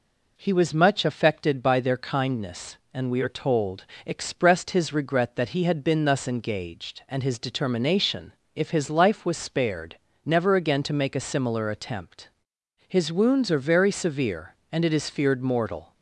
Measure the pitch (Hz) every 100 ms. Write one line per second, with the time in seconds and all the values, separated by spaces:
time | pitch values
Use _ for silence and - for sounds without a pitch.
0 | _ _ _ _ - 180 170 156 180 202
1 | 156 - 160 - - 135 127 127 127 127
2 | - 143 131 123 95 87 - - _ 131
3 | 127 123 127 - 143 120 101 95 - -
4 | - - - - 175 180 - 190 151 147
5 | 131 135 120 - 120 180 175 165 147 156
6 | 147 135 - 123 113 101 87 82 - -
7 | - 135 135 120 131 - 135 120 131 196
8 | - 95 82 _ _ - 156 165 139 156
9 | 190 214 175 165 - 147 120 87 82 -
10 | _ _ 143 165 185 190 156 139 143 147
11 | 135 139 - 147 123 113 107 104 - 104
12 | 85 - - _ _ _ _ _ _ 185
13 | 156 165 226 269 233 151 135 170 202 -
14 | 175 139 120 85 87 _ _ 160 165 156
15 | - - 139 131 131 123 107 82 - _